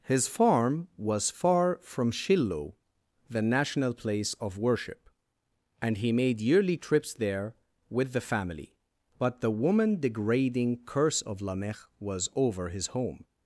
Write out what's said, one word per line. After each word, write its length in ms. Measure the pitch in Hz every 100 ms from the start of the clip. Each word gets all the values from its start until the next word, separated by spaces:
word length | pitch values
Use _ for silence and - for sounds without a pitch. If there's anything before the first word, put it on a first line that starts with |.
His 240 | - 135 -
farm 600 | - 226 143 120 156 175 -
was 340 | 107 107 -
far 460 | - 175 175 180 180
from 300 | - - 120
Shiloh, 640 | - - 190 113 78 73 - _ _ _ _ _
the 120 | 113
national 520 | 110 131 143 143 131
place 400 | 117 110 104 104
of 220 | - 107 95
worship, 520 | 117 113 - - _ _ _ _ _ _ _ _
and 160 | 117 104
he 140 | 117
made 300 | 117 131 110
yearly 360 | 110 180 190 170
trips 360 | - 151 -
there 420 | - 107 98 107 - _ _ _
with 240 | 117 131
the 80 | 123
family. 540 | - 113 92 78 - _ _ _ _ _
But 220 | 127 123
the 100 | 117
woman 480 | 107 143 214 220 202
degrading 840 | 135 110 104 123 131 123 120 120
curse 360 | - 135 156 -
of 200 | - 98
Lamech 360 | 101 95 101 107 - _
was 300 | 101 95 -
over 340 | - 131 92 90
his 180 | 95 -
home. 380 | 123 113 71 - _